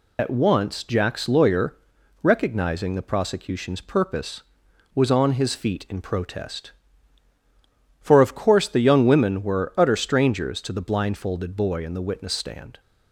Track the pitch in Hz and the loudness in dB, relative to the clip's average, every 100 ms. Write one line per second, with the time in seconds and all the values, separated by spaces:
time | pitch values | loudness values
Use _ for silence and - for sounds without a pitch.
0 | _ - - 123 180 135 101 - - 117 | _ -6 -4 0 2 2 0 -8 -2 0
1 | 104 - - 139 131 90 120 _ _ _ | 0 -2 0 2 4 2 -2 _ _ _
2 | _ _ 160 220 160 110 87 82 92 95 | _ _ 2 2 0 -2 -2 -2 -4 -6
3 | - 101 92 92 - 90 - 92 - 196 | -4 -4 -4 -8 -8 -8 -6 -10 -4 -2
4 | 185 78 - - _ _ _ _ _ 135 | -2 -6 -8 -14 _ _ _ _ _ 0
5 | 131 127 139 131 131 - 110 90 - 95 | 2 4 2 0 -2 -2 -4 -4 -6 -10
6 | - 98 87 - - - - _ _ _ | -4 -6 -4 -10 -12 -14 -16 _ _ _
7 | _ _ _ _ _ _ _ _ _ _ | _ _ _ _ _ _ _ _ _ _
8 | - 143 127 - - 208 - 127 120 139 | 6 6 6 2 2 2 2 2 4 6
9 | 120 147 101 95 101 95 92 - 170 135 | 6 4 4 -2 -2 -2 -2 2 2 2
10 | - 135 135 95 69 - - 92 90 104 | 0 2 2 0 -4 -6 -8 -8 -2 -2
11 | 101 101 98 90 90 98 101 85 80 90 | -2 -4 -6 -6 -6 -4 -2 -2 -6 -6
12 | 92 - - - - 65 - - _ _ | -6 -6 -6 -8 -8 -12 -16 -20 _ _
13 | _ | _